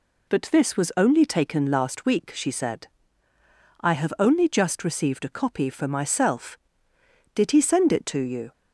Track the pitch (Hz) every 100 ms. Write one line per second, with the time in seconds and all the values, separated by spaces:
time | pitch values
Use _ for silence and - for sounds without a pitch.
0 | _ _ _ 196 - 311 262 - 175 -
1 | 214 311 311 175 143 156 139 139 131 -
2 | 254 226 - - 143 - 123 110 - _
3 | _ _ _ _ _ _ _ _ 175 147
4 | 160 - 202 339 339 - 180 - 170 -
5 | 147 131 135 - 135 - 135 - 139 139
6 | 143 - 247 120 - - _ _ _ _
7 | _ _ _ - 208 294 - 349 359 -
8 | - 143 131 123 117 _ _